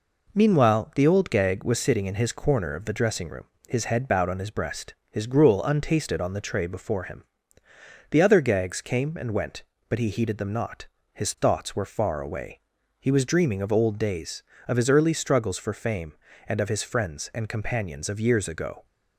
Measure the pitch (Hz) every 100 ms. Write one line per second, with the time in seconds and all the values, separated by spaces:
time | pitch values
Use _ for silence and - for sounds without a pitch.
0 | _ _ _ 202 220 170 117 110 - -
1 | 143 190 185 104 95 98 - - - 110
2 | 95 101 117 - - 131 80 76 104 104
3 | 113 - 85 64 - _ _ 120 - 117
4 | 131 95 90 92 101 - 78 - - -
5 | _ - 113 131 147 98 - 147 - 160
6 | - 80 90 98 - 110 87 92 - 98
7 | 87 - _ _ _ _ _ - - -
8 | _ 147 196 202 127 98 92 - - 123
9 | 143 165 117 101 76 - _ _ _ 117
10 | 113 107 113 104 98 110 101 - - _
11 | _ - 101 - 127 82 - - 98 -
12 | 101 76 71 82 55 - _ _ _ _
13 | 135 139 127 170 160 95 101 110 113 104
14 | 107 87 76 - _ - - 123 120 143
15 | 165 160 - 135 110 - - 101 117 101
16 | 80 _ _ - - 107 101 107 - 123
17 | 95 73 - 120 110 107 - 120 95 71
18 | 80 104 113 117 90 80 - - _ _
19 | _